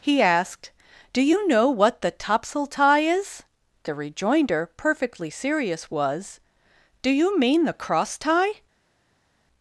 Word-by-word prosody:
He 290 Hz, -2 st, +2 dB
asked: 180 Hz, -, +1 dB, 0.4 s
"Do 255 Hz, -, +1 dB
you 345 Hz, +9 st, +3 dB
know 250 Hz, -4 st, +4 dB
what 225 Hz, -3 st, +2 dB
the 180 Hz, -2 st, -2 dB
topsail 235 Hz, -, -3 dB
tie 285 Hz, +2 st, +4 dB
is?" 360 Hz, +4 st, -2 dB, 0.4 s
The 155 Hz, -3 st, -7 dB
rejoinder, 170 Hz, -, -1 dB
perfectly 255 Hz, -, -3 dB
serious, 255 Hz, -, -4 dB
was: 150 Hz, +4 st, -4 dB, 0.6 s
"Do 260 Hz, -, 0 dB
you 335 Hz, +9 st, +2 dB
mean 285 Hz, +7 st, +4 dB
the 265 Hz, -, -1 dB
cross 170 Hz, +3 st, -2 dB
tie?" 360 Hz, +7 st, 0 dB
260 Hz, 130 wpm, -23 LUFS, -, 0.6 s, know